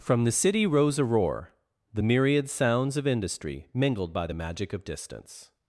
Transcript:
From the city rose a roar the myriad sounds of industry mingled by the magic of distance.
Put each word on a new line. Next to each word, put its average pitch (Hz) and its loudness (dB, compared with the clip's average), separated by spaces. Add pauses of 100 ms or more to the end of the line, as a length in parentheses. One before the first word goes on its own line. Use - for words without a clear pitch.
From 120 2
the 117 4
city 208 2
rose 147 2
a 147 2
roar 95 0 (420)
the 107 -2
myriad 135 2
sounds 131 0
of 139 -2
industry 92 -4
mingled 113 0
by 85 -4
the 80 -6
magic 82 -6
of 92 -8
distance. - -14 (160)